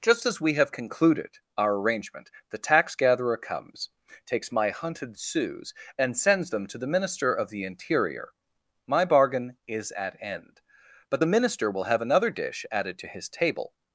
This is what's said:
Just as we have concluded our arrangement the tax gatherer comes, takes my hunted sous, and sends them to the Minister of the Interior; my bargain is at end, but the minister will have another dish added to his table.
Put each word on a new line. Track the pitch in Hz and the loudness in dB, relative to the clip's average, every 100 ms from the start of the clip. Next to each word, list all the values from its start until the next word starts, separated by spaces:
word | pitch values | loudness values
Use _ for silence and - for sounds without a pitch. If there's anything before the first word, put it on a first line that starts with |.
Just | 226 233 | 4 2
as | 247 196 | 2 0
we | 156 | 0
have | 147 143 | 2 2
concluded | - 113 - 160 151 - - _ - | 0 -10 4 4 4 -2 -16 _ 0
our | 104 | 2
arrangement | 101 104 113 98 - - - _ | 2 0 0 -6 -16 -20 -20 _
the | 107 | -10
tax | - 156 170 | 4 4 4
gatherer | - 127 123 123 113 | 2 4 4 2 -2
comes, | - 80 50 - - _ _ - | -4 -8 -8 -16 -16 _ _ -20
takes | - 113 - | -6 -6 -2
my | 117 104 | 0 0
hunted | 92 165 160 127 107 | -2 -8 -8 -12 -10
sous, | - 165 101 - - - - - | -4 -2 -2 -6 -14 -18 -14 -4
and | 131 120 | -2 2
sends | 196 196 160 | 2 2 0
them | 107 98 | -4 -6
to | 117 | -8
the | 127 | -2
Minister | 180 190 - 131 | -2 -2 -2 0
of | 113 101 | 0 -4
the | 104 95 | -6 -8
Interior; | 90 - 151 90 62 - _ _ _ _ _ - | -10 -2 0 0 -4 -12 _ _ _ _ _ -2
my | 147 | 0
bargain | 185 147 135 127 123 123 - | 6 6 6 2 -6 -14 -8
is | 110 104 | -6 -6
at | 92 95 - | -6 -8 -8
end, | 104 87 82 _ _ _ _ - _ | -8 -8 -10 _ _ _ _ -20 _
but | 131 | 0
the | 160 | 4
minister | 208 247 - 107 | 4 2 0 -2
will | 95 95 | -2 0
have | 117 | 0
another | 117 165 233 | 4 2 2
dish | 92 67 - - | -4 -6 -8 -6
added | 107 92 90 | -4 -4 -8
to | - | -12
his | 92 - | -12 -14
table. | - 170 - - _ _ | -2 -2 -2 -10 _ _